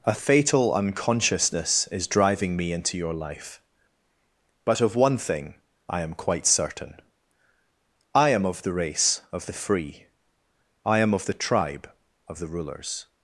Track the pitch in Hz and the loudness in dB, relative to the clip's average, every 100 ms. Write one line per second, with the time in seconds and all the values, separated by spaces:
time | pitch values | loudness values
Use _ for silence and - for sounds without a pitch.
0 | - 110 - 143 143 139 120 - 101 98 | -2 -2 4 4 6 4 4 2 0 -2
1 | - 117 - 92 - 85 80 - - 98 | 0 2 2 0 0 -2 0 0 0 -4
2 | 87 104 98 101 95 87 87 85 - 90 | 0 4 4 4 0 -2 -2 -2 -4 -4
3 | 85 82 76 73 - - _ _ _ _ | -4 -4 -8 -10 -14 -18 _ _ _ _
4 | _ _ _ _ _ _ - 113 117 117 | _ _ _ _ _ _ -2 2 2 4
5 | 135 127 - 78 73 - _ _ - 87 | 2 2 -2 -4 -6 -18 _ _ -8 -4
6 | 80 82 - 85 - - 78 - 67 - | -4 -4 -4 0 2 0 0 -6 -14 -16
7 | _ _ _ _ _ _ _ _ _ _ | _ _ _ _ _ _ _ _ _ _
8 | _ 135 147 113 95 87 98 87 82 76 | _ 4 4 4 0 -2 -4 -2 -2 0
9 | - - - 90 - 82 - 98 73 - | 0 0 -6 -10 -8 -10 0 0 -2 -12
10 | - _ _ _ _ _ _ _ 107 110 | -20 _ _ _ _ _ _ _ 2 4
11 | 110 98 - - - 113 78 71 - _ | 4 2 -2 -4 0 0 0 -6 -14 _
12 | _ _ - - 85 85 73 - - - | _ _ -16 -10 -8 -6 -8 -10 -10 -12
13 | - _ | -14 _